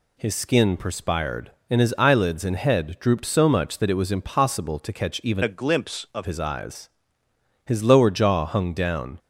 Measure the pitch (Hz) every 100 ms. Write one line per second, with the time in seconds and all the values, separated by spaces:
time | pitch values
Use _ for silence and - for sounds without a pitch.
0 | _ _ 113 - - 120 104 90 92 -
1 | - 82 71 60 58 _ _ 120 120 -
2 | 131 131 90 80 95 90 143 104 78 87
3 | 120 120 - - 156 110 71 - 101 95
4 | 92 98 - - 135 - 80 76 - -
5 | 87 - 120 95 113 92 131 165 104 -
6 | - 110 101 80 76 65 52 - - _
7 | _ _ _ _ _ _ - 113 110 135
8 | 117 90 104 90 76 104 87 85 87 82
9 | 62 -